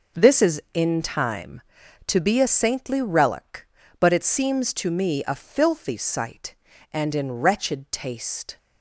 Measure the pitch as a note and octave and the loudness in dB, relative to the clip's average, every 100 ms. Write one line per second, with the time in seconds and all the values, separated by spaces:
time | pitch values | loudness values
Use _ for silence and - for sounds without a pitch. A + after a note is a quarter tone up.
0 | _ E3+ A3+ C#4 F#3+ D3+ _ E3+ E3 E3 | _ 6 6 8 2 2 _ -2 0 0
1 | D#3+ - B2 G2+ D#2 B2 _ _ - _ | -4 -4 -4 -4 -10 -16 _ _ -20 _
2 | - F#3 D#3+ A#3+ C4 - A3+ B3+ - C4+ | -2 0 0 2 2 2 0 -2 -4 -4
3 | A#3+ E3 C3+ E2 _ - _ _ _ _ | 0 4 2 0 _ -20 _ _ _ _
4 | F3 F3 - - C4+ C4+ B3 - F#3 E3+ | 2 2 0 -2 0 0 -2 -4 -4 -2
5 | F#3+ C#3+ - C#3+ - - D#4+ D#4 - A2 | -2 -2 -4 -8 -6 0 2 0 -6 -6
6 | - - A#2 - - _ _ - _ D#3 | -6 -6 -8 -10 -20 _ _ -20 _ -4
7 | D3+ D3 C#3 A#2+ D#3 G#3 - C3+ C#3 - | -2 -2 -4 2 2 2 -4 -8 -8 -8
8 | C3+ A#2 - - - - _ _ | -8 -8 -10 -10 -12 -18 _ _